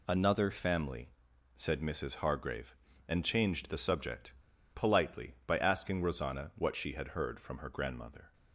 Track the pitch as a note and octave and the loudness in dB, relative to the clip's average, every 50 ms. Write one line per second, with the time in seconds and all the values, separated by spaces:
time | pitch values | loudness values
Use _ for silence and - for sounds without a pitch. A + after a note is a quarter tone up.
0 | _ - F#2 F#2 F#2+ G2 G2+ G#2+ G#2 G2 - - - F2+ F2 E2+ D2+ C2+ B1+ A#1 | _ 0 2 4 4 4 4 4 2 0 0 0 0 2 2 2 0 -2 -6 -10
1 | B1 - - _ _ _ _ _ _ _ _ - - - D#2+ C#2 D#2 D#2 D2 - | -12 -14 -20 _ _ _ _ _ _ _ _ -4 0 0 0 0 0 -2 -2 -2
2 | - C#2 - - - D#2 D2 C2+ - C2+ A#1+ A1+ A#1 - - _ _ - - - | -4 -4 -6 0 0 0 0 0 -2 -6 -6 -6 -10 -14 -20 _ _ -20 -20 -20
3 | - - E2 F2 E2+ - - A2+ A2 G2 E2+ - - - - - - - F2+ D#2+ | -6 -2 -2 0 0 2 2 4 4 4 2 -2 -4 -4 -2 0 2 2 0 0
4 | - - A#1 - - - - - - _ _ _ _ _ _ - - G#2+ G#2+ F#2 | -2 -8 -8 -8 -12 -18 -18 -18 -20 _ _ _ _ _ _ 0 4 6 6 6
5 | E2 - - - A#1+ C#2 - - _ - E2+ - - F#2+ F#2+ - - - F#2+ F#2 | 6 4 -4 -10 -12 -12 -14 -16 _ 0 0 2 4 2 2 2 0 -2 -2 0
6 | F2 F2 E2 - D#2 C2+ C2+ C2+ D2 D2 _ - E2 C#2+ - - - D2+ C2+ D2 | 0 0 0 0 -2 -4 -4 -6 -8 -8 _ 0 0 0 0 -2 -6 -4 -4 -4
7 | C#2 B1+ - E2+ D2 B1+ A1+ G#1+ - - C2 - - B1 - - C#2 C2 B1+ A#1+ | -6 -6 -2 -2 -2 -2 -4 -10 -10 -10 -10 -8 -8 -8 -4 -4 -4 -2 -4 -6
8 | A1+ A1+ G#1+ - - - _ _ _ _ | -10 -12 -14 -18 -20 -20 _ _ _ _